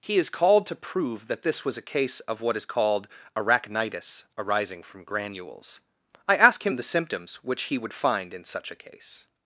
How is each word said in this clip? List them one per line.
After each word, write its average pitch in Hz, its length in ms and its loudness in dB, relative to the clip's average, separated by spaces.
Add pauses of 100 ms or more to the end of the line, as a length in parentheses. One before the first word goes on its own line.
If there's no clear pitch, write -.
He 208 160 0
is 170 140 2
called 202 340 6
to 175 100 -6
prove 117 520 -4
that 113 160 -2
this 156 200 0
was 123 140 -2
a 113 40 -8
case 135 400 -2
of 110 200 -6
what 113 160 2
is 107 80 -6
called 107 420 2 (300)
arachnitis, 110 880 0 (120)
arising 101 460 -2
from 92 220 -18
granules. 95 760 -8 (480)
I 196 80 6
ask 220 300 6
him 170 100 2
the 120 80 -4
symptoms 107 600 -4
which 127 200 -2
he 139 140 -2
would 110 160 -4
find 98 400 0
in 90 100 -10
such - 280 -8
a 85 40 -12
case. - 520 -18 (180)